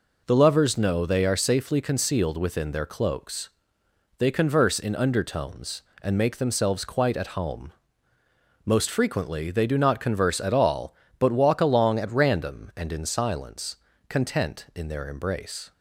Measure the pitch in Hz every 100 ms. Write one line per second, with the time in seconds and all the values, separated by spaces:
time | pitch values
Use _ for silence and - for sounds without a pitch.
0 | _ _ - 123 151 147 143 117 104 85
1 | 85 95 92 95 - 131 - 147 - 135
2 | - 117 82 80 87 - 76 73 76 -
3 | 107 67 - - - _ _ _ _ _
4 | _ _ 127 135 160 151 110 - 104 107
5 | 131 120 87 82 67 62 - - _ -
6 | 98 98 117 - 123 - 101 95 - -
7 | 123 117 95 - 82 62 65 _ _ _
8 | _ _ _ _ _ _ - 110 - -
9 | 240 104 85 80 82 104 117 139 139 117
10 | 131 101 92 - 95 127 98 69 60 _
11 | _ _ 127 117 139 156 156 120 113 110
12 | 101 120 147 95 73 62 - - 82 80
13 | 80 - 120 80 64 - - - _ _
14 | _ 139 123 156 82 - - - 78 73
15 | 69 71 92 87 - - - _